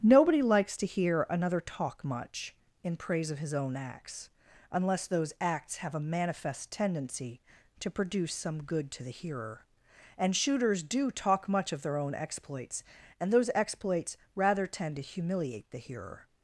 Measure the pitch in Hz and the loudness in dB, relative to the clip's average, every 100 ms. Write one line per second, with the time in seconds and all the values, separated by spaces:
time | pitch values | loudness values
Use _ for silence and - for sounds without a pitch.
0 | 220 269 320 311 247 208 196 - 196 - | 12 10 10 6 6 4 4 -4 -4 0
1 | 175 165 - 175 175 170 - - 151 - | 2 2 2 0 0 -2 -4 -6 -6 -4
2 | 143 120 - - - _ _ _ 180 170 | -6 -6 -6 -10 -12 _ _ _ -8 -6
3 | - 170 156 143 151 143 135 131 131 - | -2 -2 -2 -6 -4 -2 -2 -4 -8 -12
4 | - - - _ _ - _ 180 185 185 | -16 -16 -18 _ _ -20 _ -2 0 -2
5 | - 175 156 - 175 156 - - 175 156 | 0 -2 -2 -2 -2 -2 -6 -8 -6 -4
6 | 151 170 175 - 151 131 - - 202 165 | -2 -2 -2 -2 -6 -8 -12 -4 -2 -2
7 | 131 - 127 123 _ - _ _ 196 - | -6 -8 -10 -12 _ -20 _ _ -6 -2
8 | 190 202 165 - 170 156 143 160 143 - | -2 -2 -2 -4 -6 -6 -4 -4 -4 -10
9 | 127 - 170 135 110 110 _ _ _ - | -12 -10 -8 -8 -8 -12 _ _ _ -20
10 | - - 190 185 - 277 233 196 156 254 | -20 0 2 2 2 4 4 2 0 0
11 | 269 - 208 190 - 196 185 151 151 147 | 0 0 2 2 4 0 0 -4 -2 -2
12 | 143 - 156 - - 135 120 - - - | -2 -4 -6 -8 -8 -10 -8 -10 -12 -20
13 | - - 180 240 240 202 208 - 196 175 | -20 -6 4 4 4 0 0 -4 -2 -2
14 | - - _ - 190 202 185 - 160 143 | -2 -12 _ 0 2 2 -2 -4 -6 -6
15 | 135 - 170 185 143 110 - 127 - 120 | -8 -6 -2 -2 -2 -6 -10 -14 -12 -12
16 | 92 - - _ | -12 -14 -18 _